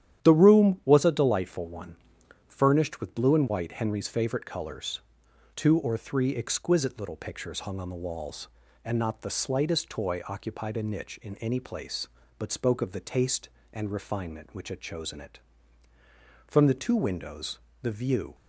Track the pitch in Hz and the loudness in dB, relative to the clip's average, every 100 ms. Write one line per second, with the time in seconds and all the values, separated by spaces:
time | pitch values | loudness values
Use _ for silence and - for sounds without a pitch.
0 | _ _ - 156 196 214 202 185 - 143 | _ _ 6 10 10 10 6 2 4 6
1 | 170 147 135 101 90 - 85 85 87 85 | 6 2 2 2 -2 -8 -10 -10 -14 -16
2 | _ _ _ - _ - 135 147 151 - | _ _ _ -20 _ 2 4 4 0 -6
3 | 101 - 127 156 131 101 85 - 110 104 | -8 0 2 2 2 -2 -4 -4 -4 -4
4 | - 120 113 123 - 92 78 67 - - | -4 -2 -2 -4 -6 -8 -8 -8 -10 -12
5 | _ _ _ _ _ - 151 160 123 113 | _ _ _ _ _ 0 2 4 0 -4
6 | - 135 127 123 - - - 175 131 - | -4 -2 0 -2 -6 -6 0 0 0 -6
7 | 95 78 - - 90 80 - 95 90 90 | -10 -8 -10 -10 -10 -8 -8 -6 -6 -6
8 | 87 82 73 - - _ _ _ 113 117 | -6 -6 -8 -10 -16 _ _ _ -4 -2
9 | 113 - 101 - - 131 156 165 - - | -2 -4 -8 -6 -2 -2 0 -2 -2 -4
10 | 95 90 - 98 - - 110 110 107 101 | -4 -4 -6 -8 -8 -6 -6 -4 -4 -6
11 | - - - 98 113 127 131 82 71 - | -8 -12 -12 -8 -4 -4 -4 -10 -8 -10
12 | - _ _ _ 107 - 127 123 101 92 | -10 _ _ _ -8 0 0 2 -2 -6
13 | - 131 127 - - _ _ 110 104 101 | -4 -2 0 -2 -8 _ _ -8 -6 -6
14 | - 101 87 78 78 98 - 87 - 85 | -4 -6 -6 -10 -12 -12 -10 -12 -10 -10
15 | 80 76 67 - _ _ _ _ _ _ | -10 -12 -16 -20 _ _ _ _ _ _
16 | _ _ - - _ 151 147 127 - 233 | _ _ -20 -20 _ 4 4 2 0 0
17 | 123 90 76 76 - - _ _ 120 104 | 0 -2 -8 -10 -12 -12 _ _ -6 -4
18 | 127 123 71 - | -2 -2 -2 -12